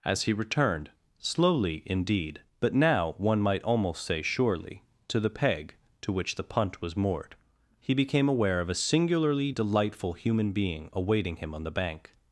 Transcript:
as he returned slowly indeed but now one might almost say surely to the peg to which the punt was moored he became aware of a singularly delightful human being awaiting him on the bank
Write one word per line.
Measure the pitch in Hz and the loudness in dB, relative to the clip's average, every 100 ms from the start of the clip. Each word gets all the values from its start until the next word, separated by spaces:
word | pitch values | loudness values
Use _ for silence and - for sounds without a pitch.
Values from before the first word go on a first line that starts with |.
as | - 98 | 0 0
he | - | 0
returned | 104 110 - 135 80 76 _ _ _ | -2 -2 0 0 0 -6 _ _ _
slowly | - - 175 160 92 78 | -6 2 2 4 0 -2
indeed | - 95 90 104 78 76 _ _ | -2 -2 2 0 0 -10 _ _
but | 120 | 2
now | 131 160 123 82 - | 4 4 4 2 0
one | 104 107 | 2 4
might | 101 98 | 2 0
almost | - 117 95 82 | 2 2 2 -2
say | - 82 | -2 -2
surely | 80 - 123 85 85 - _ _ - | 0 0 0 0 -6 -16 _ _ -4
to | 117 | 0
the | 107 | 0
peg | - 143 80 78 - _ _ | 0 0 0 -6 -18 _ _
to | - | -4
which | 92 87 - | -2 -4 -6
the | |
punt | - - 101 - | -2 0 -2 -4
was | 87 85 | -6 -2
moored | 98 85 - - _ _ _ _ | -2 -2 -8 -20 _ _ _ _
he | - | -2
became | 135 135 143 139 | -2 0 2 2
aware | 131 101 90 | 2 2 2
of | 87 | -2
a | |
singularly | 90 - 156 170 170 156 143 139 | -4 0 2 2 2 2 0 -2
delightful | 123 107 104 104 - 95 | -2 0 2 0 -2 -6
human | 85 113 110 107 | -2 0 0 0
being | 98 95 80 82 | 0 -2 -4 -6
awaiting | 98 92 110 90 80 | -4 0 0 0 -6
him | 80 | -8
on | 78 | -6
the | 80 | -6
bank | 78 90 80 - _ _ | -4 -4 -6 -16 _ _